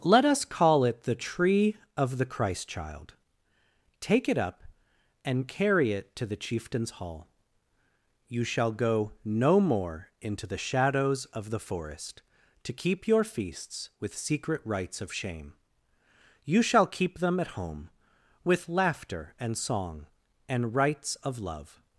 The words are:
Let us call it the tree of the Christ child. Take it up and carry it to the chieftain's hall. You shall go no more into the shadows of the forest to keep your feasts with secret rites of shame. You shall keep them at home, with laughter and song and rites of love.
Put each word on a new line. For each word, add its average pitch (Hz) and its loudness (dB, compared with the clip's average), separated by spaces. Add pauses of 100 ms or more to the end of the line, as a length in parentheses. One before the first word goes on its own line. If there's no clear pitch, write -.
Let 226 8
us 285 4
call 156 6
it 120 0
the 123 0
tree 196 2 (180)
of 131 0
the 127 2
Christ 104 -2
child. 78 -10 (880)
Take 240 0
it 247 0
up 92 -4 (600)
and 131 -2
carry 185 2
it 98 -6
to 123 -4
the 104 -4
chieftain's 113 -4
hall. 82 -12 (1000)
You 120 -2
shall 117 0
go 110 0 (120)
no 123 4
more 95 0 (120)
into 104 -8
the 95 -4
shadows 135 0
of 107 -10
the 110 -4
forest - -10 (400)
to - -8
keep 185 -4
your 220 4
feasts - -8
with 104 -8
secret - -4
rites 98 -4
of 95 -8
shame. 80 -10 (920)
You 190 4
shall 226 6
keep - -2
them 180 2
at 165 -4
home, 80 -8 (560)
with 175 2
laughter 165 -2
and 113 -4
song 87 -4 (420)
and 120 -2
rites 143 0
of 127 -6
love. 80 -10 (180)